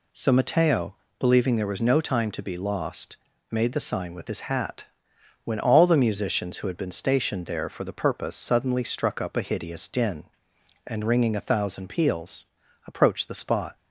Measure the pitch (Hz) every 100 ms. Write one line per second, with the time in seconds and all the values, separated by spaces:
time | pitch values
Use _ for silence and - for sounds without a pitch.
0 | _ - - 127 127 165 160 107 85 -
1 | _ _ 123 127 123 113 101 101 117 143
2 | - 123 110 - 101 90 101 101 80 -
3 | - - _ _ _ 110 120 123 - 107
4 | 90 87 - 104 - 135 104 - - _
5 | _ _ _ _ - 110 123 139 175 160
6 | 120 101 98 - 90 87 101 87 92 -
7 | - 135 - 98 85 85 123 - 98 -
8 | 139 - 82 - - 120 131 127 120 -
9 | 110 - 95 - 101 95 87 85 - 127
10 | 113 80 - _ _ _ - _ - 113
11 | 107 120 117 107 - 110 101 - 95 -
12 | 156 85 85 - - _ _ _ - -
13 | 135 92 - - - 110 82 - _